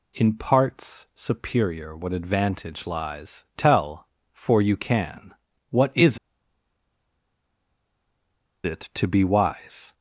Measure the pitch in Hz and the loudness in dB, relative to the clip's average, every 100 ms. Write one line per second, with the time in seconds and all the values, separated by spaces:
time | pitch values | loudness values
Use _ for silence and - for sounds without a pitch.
0 | _ - 113 110 - 131 131 - - - | _ 2 2 2 2 2 2 -4 -16 -16
1 | - - - 113 - 123 101 80 78 78 | -20 -10 -6 -6 0 0 0 -4 -10 -8
2 | 90 90 87 98 101 95 82 76 - 82 | -4 -4 -2 0 0 -2 -10 -12 -6 -6
3 | 80 73 73 - _ - 151 120 73 76 | -6 -10 -14 -16 _ 0 4 4 0 -12
4 | _ _ _ _ - 110 104 98 - 117 | _ _ _ _ 2 2 4 0 0 -2
5 | 76 71 92 _ _ _ _ 123 135 - | -2 -12 -20 _ _ _ _ 0 0 4
6 | 170 - _ _ _ _ _ _ _ _ | 2 2 _ _ _ _ _ _ _ _
7 | _ _ _ _ _ _ _ _ _ _ | _ _ _ _ _ _ _ _ _ _
8 | _ _ _ _ _ _ 82 80 - - | _ _ _ _ _ _ -6 -6 -10 -4
9 | 95 98 95 104 90 - - - - _ | 0 2 4 2 2 -4 -16 -16 -16 _